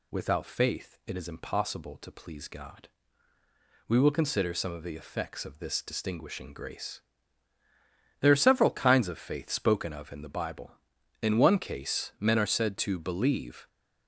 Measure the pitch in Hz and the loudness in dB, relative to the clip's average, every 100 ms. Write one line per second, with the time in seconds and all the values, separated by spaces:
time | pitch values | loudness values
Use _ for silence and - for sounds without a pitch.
0 | _ 95 - 87 - - 127 82 - _ | _ -6 0 -2 -2 0 0 0 -10 _
1 | - 92 82 80 - 101 104 87 78 71 | -8 -6 -6 -10 -2 -2 0 -6 -8 -12
2 | - - - 76 - 73 71 - - _ | -14 -14 -12 -12 -10 -12 -12 -16 -20 _
3 | _ _ _ _ _ _ _ _ - 117 | _ _ _ _ _ _ _ _ 2 4
4 | 147 147 147 104 87 85 92 85 85 76 | 6 4 0 0 0 -2 -4 -4 -6 -8
5 | - - 82 - 78 73 78 - - - | -8 -6 -6 -8 -12 -10 -6 -6 -6 -8
6 | 98 85 76 - 71 71 67 - - - | -6 -6 -8 -10 -12 -10 -10 -10 -12 -14
7 | _ _ _ _ _ _ _ _ _ _ | _ _ _ _ _ _ _ _ _ _
8 | _ _ 143 139 254 254 170 - - 131 | _ _ 4 6 6 6 4 4 4 6
9 | 92 82 - 76 - - 113 107 82 73 | 4 -6 -6 -8 -6 0 2 2 0 -8
10 | 73 73 73 90 80 71 - _ _ _ | -10 -10 -8 -6 -6 -8 -14 _ _ _
11 | _ _ 110 110 147 196 - 69 73 - | _ _ 2 6 6 4 0 -6 -4 -6
12 | - _ 107 110 104 - 110 101 - 92 | -6 _ 2 2 2 2 0 0 -2 -2
13 | 82 87 127 107 62 - - _ _ _ | -2 0 2 0 -4 -14 -20 _ _ _